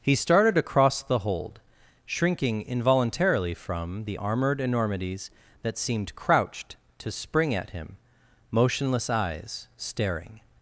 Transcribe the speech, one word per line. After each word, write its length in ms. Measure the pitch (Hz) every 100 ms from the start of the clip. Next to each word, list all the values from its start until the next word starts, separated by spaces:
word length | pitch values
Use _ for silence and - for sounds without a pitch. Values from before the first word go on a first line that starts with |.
He 140 | -
started 420 | 139 - 175 220 175
across 460 | - 139 135 -
the 160 | - 123
hold, 400 | 98 87 87 - _ _ _ _
shrinking 580 | - - 175 180 131 110 -
involuntarily 840 | 123 117 131 120 - 190 127 87
from 520 | 82 - 85 85 98
the 120 | 107
armored 460 | 98 101 117 135 139
enormities 680 | 127 120 110 98 92 95 - - _ _
that 160 | 117 -
seemed 380 | - 113 98
crouched 640 | - - 156 95 - - - _ _
to 120 | 113
spring 420 | - - 156 160
at 180 | 101 -
him, 260 | 87 80 98 _ _ _ _ _
motionless 580 | 110 127 - 135 127 -
eyes 580 | 113 92 76 - - -
staring. 640 | _ - - 101 82 87 110 _ _